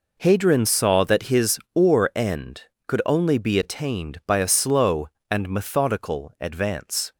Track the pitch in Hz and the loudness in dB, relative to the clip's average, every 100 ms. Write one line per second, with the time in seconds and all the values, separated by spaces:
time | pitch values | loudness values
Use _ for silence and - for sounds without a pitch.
0 | _ _ 170 196 190 135 110 - 107 95 | _ _ 2 4 4 2 2 2 4 4
1 | 95 107 - 127 113 - _ 170 180 135 | 4 2 2 0 0 -4 _ 2 4 4
2 | 98 - 110 80 65 67 - _ - 127 | 2 -2 -4 -4 -8 -16 -20 _ -6 -4
3 | - 156 170 135 107 101 - - 147 107 | 0 0 2 0 2 0 0 -6 -6 -6
4 | 80 73 - 101 92 - 131 139 113 78 | -8 -10 -2 0 2 0 0 2 2 0
5 | 76 _ _ 104 92 98 - 143 139 107 | -6 _ _ -4 -2 -6 -2 -2 0 -2
6 | - 76 71 _ 82 82 101 80 - - | -4 -6 -8 _ -10 -4 -4 -4 -8 -8
7 | - | -8